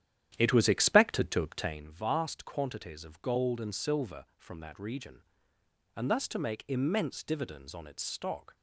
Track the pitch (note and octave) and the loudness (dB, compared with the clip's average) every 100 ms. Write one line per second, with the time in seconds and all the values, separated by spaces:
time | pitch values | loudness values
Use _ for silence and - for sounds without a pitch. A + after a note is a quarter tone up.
0 | _ _ _ - A#2 B2 A2 G2 - G#3 | _ _ _ 2 6 8 8 4 8 8
1 | A3+ - F#2 F#2 D#2 - E2+ D2+ D2+ D#2 | 8 0 0 0 0 -4 -6 -6 -12 -6
2 | G#2+ D3+ D#3+ - - - C#3 B2 - D#2 | -2 0 -2 -8 -8 -4 -4 -6 -10 -12
3 | D#2+ D#2 C3 B2+ B2+ A#2+ A2 G#2 - D3+ | -14 -8 -2 0 0 -2 -4 -4 -2 0
4 | A2+ C#2+ - _ - E2+ D#2 D#2 G#2 C3 | -2 -8 -16 _ -14 -12 -10 -8 -6 -6
5 | D#2+ B1+ _ _ _ _ _ _ _ - | -10 -18 _ _ _ _ _ _ _ -4
6 | B2 B3 - G3+ C3 A2 - B2+ C#3 G#3+ | 0 0 0 -2 -2 -4 -4 0 2 2
7 | D#3+ - - D3+ A#2+ D2 C#2 F2 D2+ - | -2 -6 -4 -4 -4 -8 -12 -12 -12 -8
8 | - - F#3+ D2+ - - | -8 -6 -6 -6 -10 -20